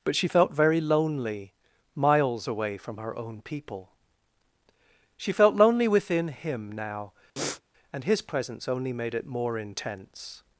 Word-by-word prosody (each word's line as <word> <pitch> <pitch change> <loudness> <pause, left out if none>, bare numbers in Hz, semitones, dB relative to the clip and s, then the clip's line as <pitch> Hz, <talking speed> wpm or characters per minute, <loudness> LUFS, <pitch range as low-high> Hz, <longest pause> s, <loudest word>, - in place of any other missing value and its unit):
But - - -1
she 180 - +3
felt 175 +1 +4
very 155 +2 +5
lonely, 145 -11 -1 0.4
miles 140 -5 +3
away 105 -2 -3
from 110 +2 -12
her 110 0 -8
own 115 -2 -10
people. 130 -12 -10 1.3
She 195 - -3
felt 210 +1 +6
lonely 230 +2 +6
within 185 -5 +2
him 130 -8 -7
now, 105 -2 -8 0.8
and 140 - -8
his 215 +2 +2
presence 125 -6 -6
only 130 0 -3
made 115 -1 -5
it 115 - -4
more 120 -3 -3
intense. 100 -2 -10
130 Hz, 140 wpm, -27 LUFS, 110-160 Hz, 1.3 s, felt